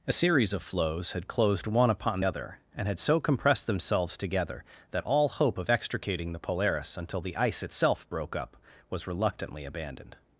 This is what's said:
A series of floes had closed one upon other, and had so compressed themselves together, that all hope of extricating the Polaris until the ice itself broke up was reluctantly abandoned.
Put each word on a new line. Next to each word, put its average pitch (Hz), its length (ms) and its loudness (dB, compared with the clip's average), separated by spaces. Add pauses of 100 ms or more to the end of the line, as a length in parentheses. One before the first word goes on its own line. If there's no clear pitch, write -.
A 135 60 4
series 131 420 4
of 90 80 -2
floes 85 500 0
had 87 160 -4
closed 101 380 2
one 117 240 4
upon 101 340 -2
other, 78 340 -4 (180)
and 101 120 -2
had 98 100 -2
so 160 220 2
compressed 139 480 2
themselves 92 500 0
together, 90 460 -2 (260)
that 92 140 -4
all 143 240 2
hope 131 300 0
of 90 120 -2
extricating 90 640 0
the 80 80 -6
Polaris 90 580 0
until 87 240 -6
the 87 140 -6
ice 117 260 0
itself - 480 0
broke 80 240 -4
up 69 220 -6 (340)
was - 160 -4
reluctantly 90 580 -2
abandoned. 71 520 -10 (240)